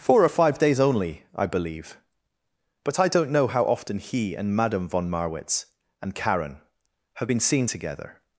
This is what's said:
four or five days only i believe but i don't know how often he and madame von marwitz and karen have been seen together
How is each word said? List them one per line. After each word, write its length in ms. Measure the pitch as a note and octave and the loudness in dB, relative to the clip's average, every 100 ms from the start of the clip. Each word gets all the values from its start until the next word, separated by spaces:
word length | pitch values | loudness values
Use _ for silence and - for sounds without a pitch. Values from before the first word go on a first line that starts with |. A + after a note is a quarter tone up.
four 240 | - B3 | 6 6
or 40 | E3 | 6
five 300 | - D#3+ C#3 | 4 2 4
days 220 | D3+ C3 | 2 4
only 440 | C#3 A#2+ F2 D#2 _ - | 2 2 -2 -6 _ -4
i 100 | F#2+ | -2
believe 520 | F2+ E2+ D#2+ - - _ _ _ _ _ _ _ _ | -2 -4 -8 -14 -20 _ _ _ _ _ _ _ _
but 140 | - D#3+ | -4 0
i 120 | F#3 | 2
don't 200 | F3+ C#3+ | 2 2
know 180 | D3 B2 | 2 2
how 180 | B2+ A#2 | 2 0
often 320 | A#2 - G2+ | -2 -4 -8
he 360 | - B2+ G#2 | -4 -2 -2
and 220 | D#2+ G2+ G#2 | -4 -2 0
madame 320 | A2+ G2+ F2+ | 0 -2 -2
von 220 | F#2 F2 | -2 -2
marwitz 560 | E2+ E2 D#2+ - - - _ _ _ | -2 -4 -6 -6 -6 -6 _ _ _
and 140 | F#2+ - | -10 -4
karen 460 | A2 F#2 D2 C2+ _ _ _ _ _ - | -2 0 -2 -12 _ _ _ _ _ -8
have 120 | |
been 160 | A#2+ A#2+ | -2 0
seen 260 | - C#3+ | 2 0
together 560 | B2 F2 E2 C#2+ - - _ | 0 -4 -8 -10 -12 -18 _